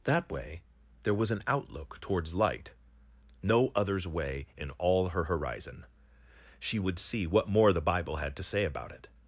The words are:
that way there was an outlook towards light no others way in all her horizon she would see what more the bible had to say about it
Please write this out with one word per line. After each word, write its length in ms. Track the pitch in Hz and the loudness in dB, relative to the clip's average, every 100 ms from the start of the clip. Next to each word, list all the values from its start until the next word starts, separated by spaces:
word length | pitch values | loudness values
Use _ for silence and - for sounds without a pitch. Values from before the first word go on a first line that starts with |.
that 280 | - 156 175 | 2 0 0
way 320 | 76 73 85 - _ - - | -8 -8 -12 -16 _ -20 -6
there 100 | 107 | -2
was 180 | 104 107 | 0 0
an 120 | 104 | 0
outlook 540 | - 139 - - 76 - | -2 -2 -4 -12 -12 -14
towards 340 | - 95 80 | -2 -2 -2
light 400 | 90 104 60 - - - - - - - - | 0 0 0 -12 -20 -20 -20 -20 -20 -20 -6
no 280 | 98 117 127 | 2 4 4
others 320 | 101 101 98 87 | 2 0 -2 -2
way 400 | 80 71 69 69 - | -4 -4 -6 -10 -10
in 140 | 73 | -12
all 380 | - 90 92 92 | -2 2 4 2
her 160 | 90 | -2
horizon 600 | 80 82 67 57 - 62 - _ - - - - - - | -2 -2 -2 -6 -10 -12 -20 _ -20 -20 -20 -20 -20 -8
she 200 | - 110 | -4 -2
would 200 | 95 87 | -2 -2
see 280 | - 117 85 | -2 -2 2
what 220 | 101 107 | 2 4
more 240 | 104 107 | 6 6
the 80 | 87 | 6
bible 360 | 82 90 76 76 | 2 0 -2 -4
had 180 | 73 69 | -6 -4
to 60 | |
say 220 | - 101 | -2 0
about 280 | 90 65 60 | 0 -4 -10
it 160 | - - - | -14 -20 -20